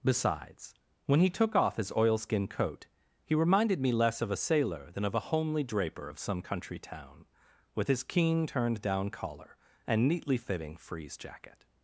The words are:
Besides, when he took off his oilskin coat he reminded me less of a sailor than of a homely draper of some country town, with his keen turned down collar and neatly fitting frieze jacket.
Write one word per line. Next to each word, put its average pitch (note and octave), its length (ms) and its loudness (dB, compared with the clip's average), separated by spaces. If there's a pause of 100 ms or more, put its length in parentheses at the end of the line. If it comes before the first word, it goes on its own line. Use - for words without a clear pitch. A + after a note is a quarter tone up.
Besides, - 680 -2 (320)
when C#3+ 140 4
he F#3 100 6
took A3 260 0
off B2+ 220 4
his G#2 140 -4
oilskin A2 560 2
coat - 400 -4 (360)
he - 120 0
reminded F#3 440 4
me C3 120 2
less A#2 300 2
of G#2+ 80 0
a G2 60 2
sailor F#2+ 560 0
than G#2 160 -4
of G2+ 100 0
a A2+ 140 2
homely D#3 340 0
draper G2 460 -4
of D2 120 -12
some F#2 240 -4
country - 380 -6
town, D2+ 480 -14 (480)
with G#2+ 120 0
his C3 160 0
keen E3 440 2
turned A#2+ 340 0
down G2 280 0
collar D2+ 480 -8 (300)
and A#2 200 4
neatly D3 300 0
fitting D#2+ 400 -4
frieze D#2+ 400 -10
jacket. - 480 -16 (180)